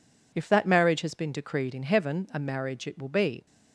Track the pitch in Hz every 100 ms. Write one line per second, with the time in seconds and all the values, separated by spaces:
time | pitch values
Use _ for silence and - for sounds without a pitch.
0 | _ _ _ 170 - 208 185 180 170 156
1 | 160 - 156 143 - 147 131 127 135 214
2 | 143 165 190 151 139 135 131 131 151 -
3 | 135 190 185 113 _ _ _